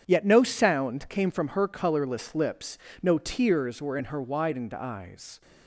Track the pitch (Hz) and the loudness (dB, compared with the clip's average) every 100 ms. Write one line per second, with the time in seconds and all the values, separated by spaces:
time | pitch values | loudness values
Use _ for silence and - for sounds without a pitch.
0 | - 175 202 220 247 - 214 143 135 135 | 4 2 8 6 6 4 4 4 -2 -4
1 | - 196 190 - 147 196 196 - 180 151 | -6 -2 0 0 -2 -2 -2 -2 0 0
2 | 135 120 - 156 139 - - - - - | -2 -6 -6 -2 -2 -4 -14 -16 -20 -4
3 | 185 160 - - 240 165 127 117 143 139 | 0 0 -2 0 2 2 0 -4 -6 -4
4 | 135 147 123 147 160 131 113 - 127 104 | -6 -8 -4 -2 -2 -4 -6 -8 -8 -10
5 | 92 98 - - _ - | -12 -16 -20 -20 _ -20